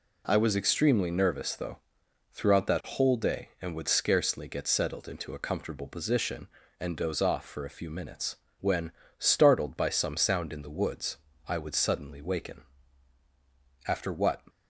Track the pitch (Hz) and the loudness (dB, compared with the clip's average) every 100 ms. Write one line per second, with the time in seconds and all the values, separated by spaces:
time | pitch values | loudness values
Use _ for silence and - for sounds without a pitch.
0 | _ _ - 107 110 98 - - 156 117 | _ _ 2 4 4 2 0 2 4 4
1 | 87 87 95 78 - - - - _ _ | 2 2 2 2 -8 -6 -8 -8 _ _
2 | _ _ _ - 104 98 95 85 - - | _ _ _ -2 4 6 4 -2 -2 0
3 | 131 123 90 - - _ 90 80 78 - | 2 4 0 -2 -8 _ -6 -4 -2 0
4 | - 92 - - 73 73 - - 82 80 | 2 2 2 -6 -6 -6 -2 0 0 -2
5 | - 80 - - - 90 - 73 69 87 | -10 -10 -8 -8 -4 -4 -4 -8 -8 -8
6 | 90 120 - 67 - - _ _ 90 80 | -2 0 0 -6 -10 -20 _ _ -6 -2
7 | 82 78 95 73 - - 71 - 80 80 | -2 2 0 0 -4 -8 -8 -8 -8 -6
8 | 85 - - - _ _ 98 87 82 _ | -8 -8 -8 -8 _ _ 0 0 -2 _
9 | - _ - - 147 110 76 73 78 - | -20 _ 0 6 8 8 0 -2 -2 0
10 | 80 73 - 92 82 76 73 78 98 - | -2 0 0 0 -2 -8 -8 -2 -2 -2
11 | - - _ _ - 85 76 - - 92 | -8 -10 _ _ -6 -4 -2 -2 0 -2
12 | 69 69 78 90 - - - - _ _ | -4 -10 -4 -4 -4 -14 -18 -20 _ _
13 | _ _ _ _ _ _ _ _ - 90 | _ _ _ _ _ _ _ _ -6 -4
14 | 98 82 98 64 - _ | -4 0 0 0 -12 _